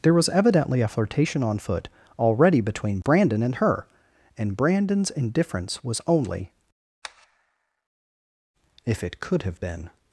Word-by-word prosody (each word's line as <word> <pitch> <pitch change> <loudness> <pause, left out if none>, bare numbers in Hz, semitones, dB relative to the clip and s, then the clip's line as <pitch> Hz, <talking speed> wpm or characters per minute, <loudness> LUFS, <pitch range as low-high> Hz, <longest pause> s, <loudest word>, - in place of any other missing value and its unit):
There 160 - +6
was 170 -1 +4
evidently 170 - +3
a 115 - +2
flirtation 135 +7 -1
on 105 -2 -2
foot 105 - -5 0.3
already 125 - +5
between 105 -3 -4
Brandon 145 - +3
and 125 +1 -1
her, - - +1 0.5
and 105 -3 -4
Brandon's 195 +6 +1
indifference 115 - -3
was 115 -3 -4
only 110 - -1 2.3
If 115 -4 -3
it 90 - -8
could 180 -4 -2
have 90 -2 -8
been. 85 -1 -9
120 Hz, 130 wpm, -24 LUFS, 105-165 Hz, 2.3 s, There